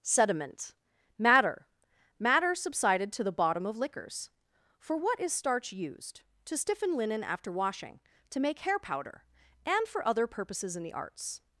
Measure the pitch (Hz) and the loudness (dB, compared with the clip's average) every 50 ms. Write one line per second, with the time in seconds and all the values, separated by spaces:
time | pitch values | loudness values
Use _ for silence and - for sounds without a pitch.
0 | _ - - 262 220 208 180 156 147 135 - - - - - _ _ _ _ _ | _ 2 6 6 6 6 4 0 0 -4 -4 -10 -14 -14 -14 _ _ _ _ _
1 | _ _ _ - 214 233 247 269 220 170 - - - _ _ _ _ _ _ _ | _ _ _ 2 6 8 8 8 8 4 -2 -4 -12 _ _ _ _ _ _ _
2 | _ _ _ _ 202 240 262 330 349 359 359 - - 349 277 - - 208 190 185 | _ _ _ _ 2 4 4 4 4 2 0 -2 -4 -4 -2 2 4 4 4 4
3 | 196 202 - - 208 190 170 - 175 160 165 175 180 202 214 226 254 294 - - | 0 -4 -4 -2 -2 -2 2 2 2 2 2 0 -2 -4 -4 -4 -6 -6 -6 -10
4 | - - - - - - _ _ _ _ _ _ _ _ _ _ - - 311 311 | -10 -10 -10 -10 -12 -12 _ _ _ _ _ _ _ _ _ _ -6 -4 -4 0
5 | 330 440 494 453 359 339 - - - 277 247 247 240 - 196 190 175 143 117 - | 0 -2 0 0 -2 -4 -4 -2 0 0 -2 -2 -4 -6 -8 -6 -6 -6 -8 -10
6 | - - - - _ _ _ _ _ - 320 294 - - 415 - 427 370 339 254 | -14 -16 -16 -16 _ _ _ _ _ -6 -4 -2 0 0 0 0 0 0 2 2
7 | 220 220 220 220 - - 170 - - 208 175 185 190 285 - - - - - - | 0 0 0 -2 -2 -4 -6 -6 -6 -6 -2 0 0 0 0 -4 -14 -14 -16 -20
8 | _ _ _ _ _ _ - 269 269 294 311 - - 370 392 403 - - 139 139 | _ _ _ _ _ _ -2 0 0 0 0 -2 -2 -2 -2 -2 -2 -4 -4 -4
9 | 139 - - - _ _ _ _ - - _ _ _ 339 370 427 453 - - - | -4 -8 -14 -16 _ _ _ _ -20 -20 _ _ _ 0 0 0 0 0 -4 -2
10 | - 226 226 226 233 233 - - 190 - 196 - 208 185 170 175 165 165 - - | 0 2 2 2 0 0 -2 -6 -6 -6 -6 -6 -6 -6 -6 -6 -8 -6 -6 -8
11 | - 76 _ - - - - - _ _ _ _ | -8 -8 _ -12 -10 -10 -10 -12 _ _ _ _